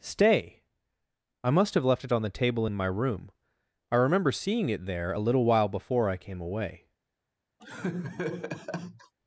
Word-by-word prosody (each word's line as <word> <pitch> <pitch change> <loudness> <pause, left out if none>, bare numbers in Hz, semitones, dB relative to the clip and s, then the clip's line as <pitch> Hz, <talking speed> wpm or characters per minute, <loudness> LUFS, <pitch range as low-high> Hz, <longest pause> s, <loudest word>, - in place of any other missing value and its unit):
Stay! - - +3 0.8
I 125 - +2
must 195 +6 +4
have - - +3
left 130 0 +3
it 130 - -9
on 115 -2 +2
the 105 - -3
table 120 +1 0
in 110 -2 -2
my 95 -1 -2
room. 105 +2 -3 0.6
I 120 - +4
remember 175 +11 +4
seeing 210 - -1
it 95 -4 -4
there 90 -1 -3
a 105 - -4
little 120 +4 +2
while 110 -3 +5
before 110 +3 0
I 95 -1 -2
came 95 0 -12
away." 95 +3 -6
110 Hz, 155 wpm, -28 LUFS, 95-125 Hz, 0.8 s, while